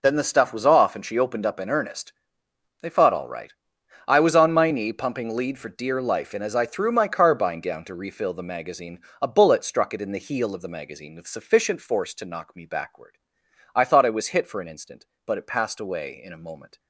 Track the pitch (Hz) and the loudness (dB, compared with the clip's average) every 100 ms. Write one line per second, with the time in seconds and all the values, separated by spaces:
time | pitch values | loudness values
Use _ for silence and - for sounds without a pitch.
0 | 139 147 139 143 123 113 127 156 101 104 | 2 2 2 2 2 2 6 6 6 0
1 | - 113 127 113 104 101 95 147 117 - | -4 -2 -2 0 -4 -4 -4 -4 -4 -10
2 | - _ _ _ _ _ _ _ 165 - | -16 _ _ _ _ _ _ _ -4 4
3 | 151 87 64 62 - _ _ _ _ - | 4 4 -6 -12 -14 _ _ _ _ -14
4 | - 143 165 160 160 160 160 139 107 110 | 2 4 6 6 6 4 2 0 -4 -4
5 | 131 123 113 113 127 135 113 - 127 131 | -6 -4 -4 -4 -4 -6 -12 -8 -4 -2
6 | 123 90 71 101 104 117 120 - 214 233 | 0 -2 -2 -8 -2 -2 -2 -2 0 0
7 | 208 - 170 127 95 82 87 80 82 90 | 0 4 4 6 0 -2 -6 -6 -8 -10
8 | 98 - 98 85 87 85 82 87 85 87 | -10 -6 -6 -6 -8 -8 -10 -12 -14 -16
9 | - _ 135 113 202 117 - - - 101 | -20 _ 0 4 6 6 2 -2 -2 -2
10 | 98 98 - 139 113 95 87 85 73 73 | -6 -8 -6 -4 -4 -4 -10 -12 -12 -16
11 | 76 82 - 113 - 226 - 175 - 110 | -16 -18 -14 -14 2 2 2 -6 -2 -2
12 | 87 - 92 85 80 90 82 78 67 _ | -2 -10 -12 -12 -12 -20 -10 -8 -8 _
13 | - _ _ _ _ _ _ - 131 147 | -20 _ _ _ _ _ _ -2 4 4
14 | 123 110 - 180 - 104 85 78 - 58 | 4 0 -2 -2 -2 -10 -10 -14 -18 -20
15 | _ _ - 104 - 120 107 - 101 85 | _ _ -8 -8 -4 -4 -4 -6 -8 -6
16 | 71 64 90 82 82 78 - _ | -8 -12 -18 -16 -16 -16 -18 _